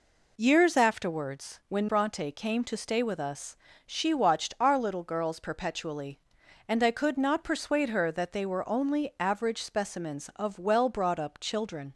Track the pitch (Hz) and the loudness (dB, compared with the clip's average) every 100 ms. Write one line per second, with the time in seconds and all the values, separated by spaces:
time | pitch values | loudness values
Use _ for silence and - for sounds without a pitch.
0 | _ _ _ - 233 311 349 285 226 - | _ _ _ 0 6 6 6 6 4 4
1 | 185 160 139 139 - - _ 196 214 214 | -4 -4 -6 -8 -14 -18 _ -2 2 2
2 | 214 - 147 - 220 226 240 220 - 226 | 0 -2 -6 -4 -4 -2 -2 -6 -2 -2
3 | 240 180 143 143 - - - - - - | 0 -2 -4 -6 -12 -18 -20 -20 -12 -4
4 | 320 302 202 196 - - 254 277 220 185 | 0 4 4 4 0 2 4 4 0 -4
5 | 170 165 165 160 - 156 180 - 165 147 | -4 -2 -2 -4 -8 -6 -6 -4 -8 -8
6 | 139 143 _ _ _ - - 226 233 233 | -10 -12 _ _ _ -20 -2 2 2 2
7 | 302 277 269 320 - 311 - 294 277 214 | -2 2 0 0 -2 -4 0 0 2 0
8 | 165 165 180 208 196 185 - 233 277 294 | 0 0 -4 -4 -2 -4 -2 -2 0 0
9 | 294 - 185 208 233 220 - 208 202 185 | -2 -2 -2 0 -2 -4 -4 -4 -4 -6
10 | 165 143 - - 208 196 185 220 254 220 | -6 -6 -10 -6 -6 -4 2 4 2 2
11 | 180 170 151 - - 214 220 160 139 | 0 0 -4 -6 -4 -4 -4 -8 -10